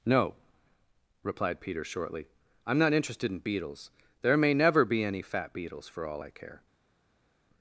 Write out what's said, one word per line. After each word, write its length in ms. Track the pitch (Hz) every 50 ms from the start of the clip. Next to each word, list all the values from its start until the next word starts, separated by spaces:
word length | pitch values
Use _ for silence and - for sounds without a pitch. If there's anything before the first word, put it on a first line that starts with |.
| _
"No," 300 | 113 131 131 101 82 - - _ _ _ _ _ _ _ _ _ _ _ _ _ _ _ _
replied 400 | _ 101 - - 101 90 85 -
Peter 220 | - 95 90 80 76
shortly. 440 | - - 92 82 82 82 80 76 _ _ _ _ _ _ _ _
"I'm 120 | 113 123
not 160 | 151 160 156 151
interested 360 | 156 143 - 117 - - 110
in 100 | 95 85
beetles. 520 | - 104 104 95 82 73 71 - - - _ _ _ _ _ _
There 160 | - 120 139
may 160 | 151 151 147 143
never 320 | 139 156 170 151 160 127
be 180 | 98 113 113 107
any 180 | 104 98 95
fat 320 | - - - 95 87 90
beetles, 360 | _ 90 87 80 - 73 - -
for 180 | - 87 82
all 160 | 78 76 73
I 80 | 80 -
care." 320 | _ - - - - - _ _ _ _ _ _ _ _ _ _ _ _ _ _ _ _ _ _ _ _